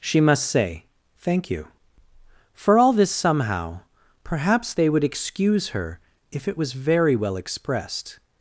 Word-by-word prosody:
She 160 - +2
must 145 -2 +5
say, 85 - -1 0.4
"Thank 175 0 -2
you," 80 -4 -6 0.9
for 205 +2 +4
all 250 +2 +7
this 205 -7 +3
somehow; 105 - -1 0.4
perhaps 210 +9 0
they 165 -3 +2
would 155 -1 +2
excuse 195 +6 0
her 85 -4 -7 0.3
if 145 +2 -9
it 200 - -3
was 150 -6 -3
very 150 +1 +2
well 105 -3 -3
expressed. 90 - -6
155 Hz, 145 wpm, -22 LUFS, -, 0.9 s, all